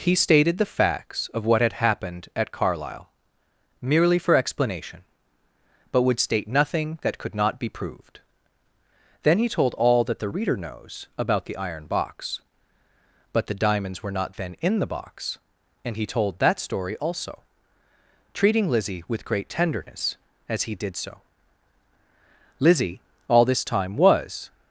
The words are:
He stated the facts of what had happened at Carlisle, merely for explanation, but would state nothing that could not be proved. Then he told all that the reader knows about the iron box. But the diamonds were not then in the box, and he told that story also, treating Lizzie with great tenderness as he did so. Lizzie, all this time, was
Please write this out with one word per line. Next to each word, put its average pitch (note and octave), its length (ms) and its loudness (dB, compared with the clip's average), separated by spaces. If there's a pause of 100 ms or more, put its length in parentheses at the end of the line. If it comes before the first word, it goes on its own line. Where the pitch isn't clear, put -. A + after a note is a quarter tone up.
He F3+ 140 2
stated E3 440 4
the G#3 140 -2
facts - 640 -2
of A2 100 -2
what A2+ 160 4
had A#2 120 2
happened F#2 640 -2
at A2 160 -2
Carlisle, D#2+ 580 -4 (720)
merely E3 340 2
for E3+ 200 4
explanation, G2 640 -2 (880)
but B2+ 120 4
would B2+ 180 2
state - 260 -2
nothing D#3 560 0
that - 160 -2
could - 160 -8
not G#2 240 0
be A#2 100 -4
proved. - 520 -10 (1040)
Then E3+ 140 4
he A#3 100 0
told C3+ 260 0
all A#2+ 300 4
that A#2 160 -4
the G#2 80 -4
reader E3+ 280 -2
knows D2 640 -10
about A2 300 0
the G2+ 100 -8
iron E2 300 -8
box. - 560 -4 (880)
But A2+ 140 0
the G#2 80 -4
diamonds G2 480 -2
were G2+ 80 -8
not F#2+ 260 -4
then F#2 240 -8
in G3+ 200 0
the F#2+ 120 -2
box, - 460 -10 (440)
and A2 140 -6
he G#2+ 80 -2
told G2+ 360 -2
that D#3+ 200 2
story F#2+ 360 -4
also, - 440 -6 (920)
treating G#3 340 2
Lizzie G2+ 400 0
with A2+ 160 -2
great G#2 240 -2
tenderness - 680 -4 (280)
as A2 180 -4
he G#2+ 100 -6
did G2 200 -4
so. - 280 -12 (1400)
Lizzie, B2+ 420 4 (260)
all A#2+ 200 8
this B2+ 180 0
time, G2 320 -2
was C#3+ 540 2 (200)